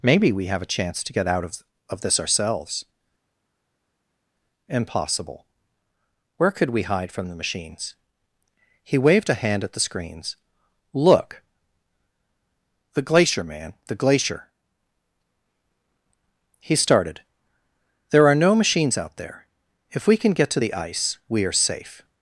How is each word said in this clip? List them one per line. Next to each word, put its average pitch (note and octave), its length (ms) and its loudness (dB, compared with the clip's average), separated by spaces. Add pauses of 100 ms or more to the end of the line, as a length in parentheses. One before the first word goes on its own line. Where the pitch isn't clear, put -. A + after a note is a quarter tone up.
"Maybe D#3 300 4
we F#2+ 160 -4
have F#2 140 -4
a - 140 -8
chance F2+ 280 -4
to - 100 -10
get F#2+ 140 0
out F2+ 160 0
of E2+ 200 -12 (260)
of F#2+ 120 -8
this - 180 -2
ourselves." F#2+ 680 -4 (1800)
"Impossible. F#2 800 -6 (920)
Where F#3 140 2
could D#3 180 0
we A2+ 140 -2
hide F#2 280 -4
from F#2 160 -8
the E2+ 140 -12
machines?" - 540 -12 (840)
He - 160 -2
waved D#3+ 300 4
a C#3+ 60 0
hand G#2 280 -2
at G#2 120 -8
the - 120 -4
screens. E2+ 500 -12 (580)
"Look." - 480 2 (1500)
"The C#3+ 80 -2
Glacier, D#3+ 420 4
man, D#2 300 -12 (120)
the A2 100 -6
Glacier!" C3 540 0 (2000)
He - 180 -2
started. F2+ 460 2 (880)
"There D3+ 180 6
are D3 180 4
no G3+ 80 4
machines E3+ 420 0
out D#2+ 200 -10
there. - 300 -16 (440)
If - 160 -6
we G#3+ 100 6
can G#3 180 0
get D3 160 2
to D3 100 -2
the A#2 160 -2
ice E2+ 440 -8 (100)
we A2 180 0
are F2 80 -2
safe." - 500 -4 (180)